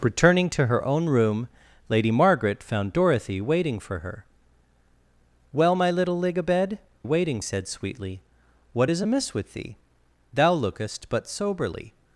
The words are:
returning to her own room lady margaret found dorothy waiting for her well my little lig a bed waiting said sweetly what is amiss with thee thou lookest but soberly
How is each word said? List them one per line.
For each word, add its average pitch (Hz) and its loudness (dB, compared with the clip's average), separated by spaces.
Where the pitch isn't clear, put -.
returning 175 4
to 143 2
her 117 2
own 156 0
room 117 2
lady 113 2
margaret 120 2
found 101 -4
dorothy 139 0
waiting 143 -2
for 92 -8
her 90 -12
well 165 4
my 180 2
little 180 0
lig 175 -2
a 180 -4
bed 185 0
waiting 151 -2
said 95 -6
sweetly 98 -10
what 131 2
is 170 -2
amiss 233 -2
with 101 -6
thee - -12
thou 156 4
lookest 107 -4
but 117 -4
soberly 185 -6